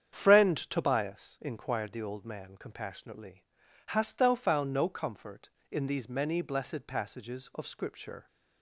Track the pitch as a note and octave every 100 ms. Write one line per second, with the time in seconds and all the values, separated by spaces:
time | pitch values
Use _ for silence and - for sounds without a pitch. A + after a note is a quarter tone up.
0 | _ - G3+ G#3 G3+ D#3+ - F3 C#3+ B2
1 | G2+ G#2 - - C3 A2+ - A#2 G#2+ A2+
2 | G#2+ G#2 G#2 G#2 F#2+ G2 A#2 - G#2+ F#2+
3 | - G#2 G#2 F#2 _ _ _ - - G#3
4 | G#3+ - B3 B3 - D3+ C#3 C3+ F3 -
5 | C3+ G#2+ G#2+ G2 - _ _ D3+ C#3 C#3
6 | A2+ B2+ D3 E3+ C#3+ C#3 C3+ D3+ - B2+
7 | G2+ B2+ G#2+ B2+ - - - - E3+ -
8 | - G2 _ _ _ _